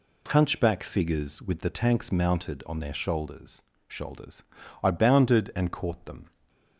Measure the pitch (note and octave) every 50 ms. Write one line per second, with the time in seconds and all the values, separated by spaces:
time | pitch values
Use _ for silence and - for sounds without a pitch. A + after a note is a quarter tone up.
0 | _ _ _ _ _ - - D3+ D3+ - - - B2 A2+ G2+ - - - - G#2
1 | E2+ E2 E2 D2+ D2 C#2+ - - - F#2+ F2+ - - F2 - - - A#2+ A#2+ A#2
2 | - - F#2+ F2 F2 F2 F2+ E2+ - - D2 C#2 - - D#2+ D#2+ D#2 D2 D2 -
3 | - G2 E2+ D#2 D#2 C#2+ D2 C#2 C2+ - - - _ _ _ _ _ _ - -
4 | D2+ - - - - - - - _ _ _ - - - - - - G2 F2 E2
5 | A2 A#2+ C3+ C#3+ C3 A#2+ B2 A2+ G2+ - - G2 F2+ E2+ - - - E2+ D#2+ -
6 | - D#2+ - - - - _ _ _ _ _ _ _ _ _